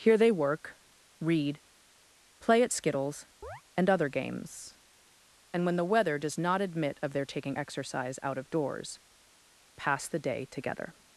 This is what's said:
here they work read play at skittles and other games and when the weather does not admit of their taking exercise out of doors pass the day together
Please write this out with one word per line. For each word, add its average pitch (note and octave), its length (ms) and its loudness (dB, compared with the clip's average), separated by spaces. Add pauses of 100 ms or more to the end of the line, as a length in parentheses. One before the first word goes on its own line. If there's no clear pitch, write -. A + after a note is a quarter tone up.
here A3 160 8
they A3+ 140 8
work D#3 420 0 (460)
read D3+ 400 2 (800)
play A#3 240 6
at A#3+ 80 2
skittles C#3+ 560 -2 (500)
and F#3 140 4
other E3 180 4
games - 720 -8 (760)
and F3+ 140 0
when F3 100 2
the F3 140 0
weather G3 260 4
does D3 220 -4
not F3+ 240 0
admit D#3+ 400 -4
of C#3+ 100 -6
their C#3 140 -2
taking C#3 320 -6
exercise C3+ 680 -6
out C3+ 160 -4
of B2+ 100 -10
doors C3+ 520 -4 (760)
pass C#3 320 -2
the D#3+ 140 -4
day B2 240 -4
together - 500 -8 (220)